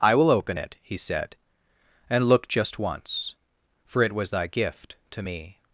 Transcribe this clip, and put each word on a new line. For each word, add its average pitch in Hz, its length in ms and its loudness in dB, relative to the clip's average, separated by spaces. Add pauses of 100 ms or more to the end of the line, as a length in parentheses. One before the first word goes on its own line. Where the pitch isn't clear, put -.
I 107 140 4
will 160 160 6
open 98 260 0
it," - 260 -10
he - 160 -10
said, - 380 -4 (720)
"and 123 200 2
look 123 180 4
just - 320 -2
once, - 560 -6 (500)
for 123 180 0
it 104 100 2
was 104 180 -4
thy 87 160 -2
gift - 480 -6 (160)
to 104 120 -10
me." 90 400 -10 (140)